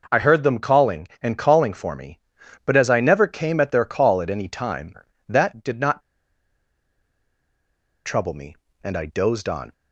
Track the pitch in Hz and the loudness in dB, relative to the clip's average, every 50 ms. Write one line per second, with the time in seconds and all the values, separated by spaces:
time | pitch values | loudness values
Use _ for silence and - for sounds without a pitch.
0 | _ - 123 113 - 147 160 156 139 143 127 110 - - 131 143 139 113 87 76 | _ -2 -2 2 4 4 2 4 2 0 0 0 0 2 4 4 4 2 0 -6
1 | 78 _ - _ - 120 110 - - 147 151 165 151 110 95 - - 90 73 65 | -10 _ -16 _ -6 -6 -6 0 2 4 4 4 4 0 -4 -6 -8 -8 -8 -8
2 | 69 69 76 _ _ _ _ _ - - - _ _ - 131 139 131 117 123 117 | -12 -16 -18 _ _ _ _ _ -20 -20 -20 _ _ 2 2 4 4 4 2 2
3 | 120 143 190 202 214 185 - - 165 156 165 160 143 - - 123 113 - - - | 4 4 4 4 2 -2 0 -8 -6 -4 -2 -2 -2 0 0 -2 -2 -2 0 2
4 | 143 117 95 92 85 85 98 104 98 92 - - 123 117 87 65 76 85 92 - | 2 2 2 2 -2 -4 -6 -6 -6 -10 -10 -8 -8 -8 -8 -8 -10 -16 -20 -20
5 | _ _ _ _ _ - 107 135 170 202 - 113 _ 139 113 117 139 143 147 - | _ _ _ _ _ 0 0 0 0 0 -4 -8 _ -8 -6 -4 -4 -4 -4 -4
6 | _ _ _ _ _ _ _ _ _ _ _ _ _ _ _ _ _ _ _ _ | _ _ _ _ _ _ _ _ _ _ _ _ _ _ _ _ _ _ _ _
7 | _ _ _ _ _ _ _ _ _ _ _ _ _ _ _ _ _ _ _ _ | _ _ _ _ _ _ _ _ _ _ _ _ _ _ _ _ _ _ _ _
8 | _ - - 117 90 85 73 71 69 73 - _ _ _ _ _ - 101 92 85 | _ -4 -4 -4 -4 -4 -8 -10 -14 -18 -20 _ _ _ _ _ -10 -8 -6 -6
9 | 80 78 _ 92 95 110 120 110 - - 85 71 62 57 _ _ _ _ | -8 -6 _ 0 0 0 0 -2 -6 -8 -8 -8 -10 -14 _ _ _ _